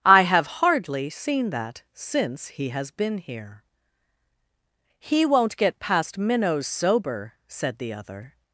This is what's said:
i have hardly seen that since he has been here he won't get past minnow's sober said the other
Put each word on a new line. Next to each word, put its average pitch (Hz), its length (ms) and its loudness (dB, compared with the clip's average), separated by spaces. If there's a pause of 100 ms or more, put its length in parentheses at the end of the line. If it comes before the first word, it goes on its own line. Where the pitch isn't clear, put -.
i 190 180 10
have 175 240 2
hardly 170 640 0
seen 262 420 -4
that 120 320 -6 (100)
since - 540 -4
he 139 220 -6
has 139 220 -6
been 214 280 -4
here 107 440 -12 (1400)
he 311 260 2
won't 254 320 2
get 190 220 2
past - 380 -2
minnow's 196 500 0
sober 156 680 -2 (140)
said 127 300 -6
the 117 160 -6
other 104 420 -12 (180)